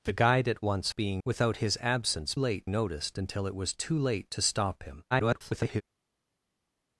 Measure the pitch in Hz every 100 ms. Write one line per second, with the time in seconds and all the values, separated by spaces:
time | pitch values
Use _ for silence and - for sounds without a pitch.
0 | - 98 120 127 123 110 104 98 - -
1 | 101 95 123 113 117 104 110 - 120 123
2 | 113 80 76 - 131 98 - 104 107 76
3 | - - 95 104 98 95 92 - - 160
4 | 131 104 - - - - 98 - - 73
5 | - 131 - - - - 117 110 _ _
6 | _ _ _ _ _ _ _ _ _